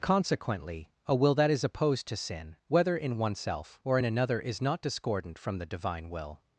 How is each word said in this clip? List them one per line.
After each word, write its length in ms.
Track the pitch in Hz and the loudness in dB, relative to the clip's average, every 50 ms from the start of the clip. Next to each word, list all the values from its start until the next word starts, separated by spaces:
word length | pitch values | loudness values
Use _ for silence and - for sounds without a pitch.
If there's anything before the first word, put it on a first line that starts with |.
Consequently 880 | - - 190 196 180 - 160 - - - 107 87 - 87 85 80 80 _ _ _ _ | 4 4 4 4 4 2 -2 -2 0 -4 -4 -4 -4 -8 -8 -8 -10 _ _ _ _
a 80 | - 139 | 0 4
will 220 | 127 135 143 139 | 6 6 6 6
that 160 | 143 151 151 | 6 4 4
is 120 | 151 123 - | 4 2 0
opposed 440 | 135 - - 156 151 139 123 - | -2 0 2 2 2 2 0 -2
to 80 | - 113 | -6 -8
sin, 400 | - - - 90 80 78 80 80 _ _ | -8 -6 -8 -8 -8 -10 -12 -16 _ _
whether 300 | _ 135 170 170 180 175 | _ 4 4 4 4 0
in 220 | - 156 135 120 110 | -2 -2 -2 0 0
oneself 600 | 113 107 101 - - 104 85 76 - - - _ _ | 0 0 -2 -2 -4 -4 -4 -4 -6 -12 -18 _ _
or 160 | 131 131 131 | 0 2 2
in 60 | 123 | 2
another, 340 | 117 110 120 127 120 123 110 | 2 2 2 2 2 0 -2
is 220 | - 127 107 - | -2 -4 -4 -2
not 200 | 127 135 160 - | 0 -2 -2 -2
discordant 560 | - 147 - - - 123 104 95 - 87 80 - | -4 -6 -6 -4 -2 -2 -2 -2 -2 -6 -14 -8
from 200 | - 113 98 90 | -6 -6 -4 -4
the 80 | 87 | -4
Divine 420 | 82 - 87 - 95 85 82 80 82 | -6 -8 -4 -4 -4 -4 -4 -8 -8
will. 320 | 85 82 76 76 76 - _ _ _ | -8 -8 -8 -8 -12 -16 _ _ _